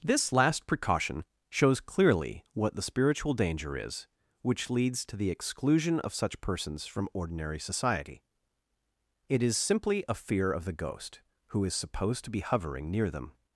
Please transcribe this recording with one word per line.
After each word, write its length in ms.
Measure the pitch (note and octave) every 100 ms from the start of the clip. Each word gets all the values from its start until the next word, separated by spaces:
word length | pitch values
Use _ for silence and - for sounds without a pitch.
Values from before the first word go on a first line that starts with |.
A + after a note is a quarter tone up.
This 280 | D#3 C#4+ -
last 340 | B2+ C3+ -
precaution 580 | - - - D#2+ - C#2 - _ _
shows 280 | - C#3 C3
clearly 640 | - - F#3+ F#2 C2 A1 _
what 220 | A2 G#2+
the 60 | -
spiritual 540 | - - C3+ D3+ D3+
danger 420 | A#2+ F2+ D#2+ D2 C2+
is 300 | G#1+ - - _ _ _
which 300 | B2 A#2+ -
leads 340 | B2 B2+ B2
to 100 | -
the 140 | G2+ G2
exclusion 720 | E2+ - - C3+ D#3+ E3 E3
of 120 | -
such 300 | - G#2+ -
persons 460 | - F2 - D2+ -
from 200 | G2+ G2
ordinary 460 | G2 E2 E2 D#2 D#2
society; 640 | - - B2+ F#2 C#2 - _ _ _ _ _ _ _ _ _ _ _
it 140 | C3
is 120 | A#2+
simply 480 | A2 - G#3+ G#3+ G3+ -
a 60 |
fear 360 | A2+ - G2 F#2+
of 140 | F2+
the 80 | F2
ghost 480 | D#2+ D2+ - - - _ _ _
who 160 | G#2+
is 120 | F#2+
supposed 500 | - - - G2+ B2
to 60 | -
be 80 | G#2+
hovering 500 | - A#2+ D#2+ C2 D2+
near 220 | G#2 G2+
them. 220 | C#2+ B1+ _ _